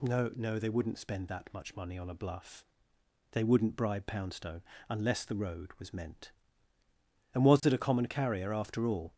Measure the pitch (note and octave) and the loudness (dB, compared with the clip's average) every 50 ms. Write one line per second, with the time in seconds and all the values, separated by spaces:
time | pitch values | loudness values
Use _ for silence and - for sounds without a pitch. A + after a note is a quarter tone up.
0 | C#3 B2 B2 B2 A#2+ A2+ - B2+ A2+ A2 A2 A2 G#2+ A2 G#2+ A#2+ A#2 A2+ - - | 0 2 2 2 2 0 -2 -2 -2 -2 0 0 -2 0 0 2 0 0 -4 -6
1 | - - G#2 F#2+ F#2 E2+ F#2+ F2+ - - - F#2+ D#2 - - G#2 F#2 F2 F2+ F2+ | -6 -6 -6 -6 -4 -6 -6 -8 -8 -10 -12 -10 -12 -10 -10 -8 -8 -6 -6 -6
2 | F2+ F2+ F2 E2 G#2 F#2 E2 D#2 - - - - - _ _ _ _ _ _ _ | -6 -8 -8 -6 -6 -6 -6 -8 -10 -16 -20 -20 -20 _ _ _ _ _ _ _
3 | _ _ _ _ _ _ - A#2 A2 A2 B2 A#2 A2+ A2 A2 - A#2 G#2 G#2 G2+ | _ _ _ _ _ _ -2 0 4 6 6 6 6 2 0 0 -2 0 0 -4
4 | G2+ - - G2+ F#2+ F#2 - - - E2+ D#2+ E2+ - - - - - - A#2 G#2+ | -4 -4 -4 -4 -4 -4 -6 -8 -8 -8 -8 -10 -12 -16 -20 -20 -8 -6 -4 0
5 | G#2+ A#2+ A#2+ - - - A2+ G2+ G#2 F2+ E2 E2+ F2 - - - - - - F#2 | 0 0 0 0 -2 -4 -2 -2 -2 -4 -4 -8 -10 -12 -12 -14 -14 -10 -8 -8
6 | E2 D#2+ D#2 - - - - _ _ _ _ _ _ _ _ _ _ _ _ _ | -8 -8 -12 -16 -20 -20 -20 _ _ _ _ _ _ _ _ _ _ _ _ _
7 | _ _ _ _ _ _ - B2 C3 C#3 C#3+ C#3 - D3+ B2+ A#2+ - - B2+ B2 | _ _ _ _ _ _ 2 6 8 10 10 10 8 4 2 4 2 2 2 2
8 | A#2+ A#2+ - C#3 C3+ B2+ A2 F2+ F#2 G2+ G#2+ G#2+ G#2 - - A2+ A2+ A#2+ G#2+ F2 | 2 0 -2 -2 -2 0 0 -2 -2 -2 -2 -4 -4 -4 -4 -2 0 0 0 -2
9 | D#2+ E2 _ | -4 -8 _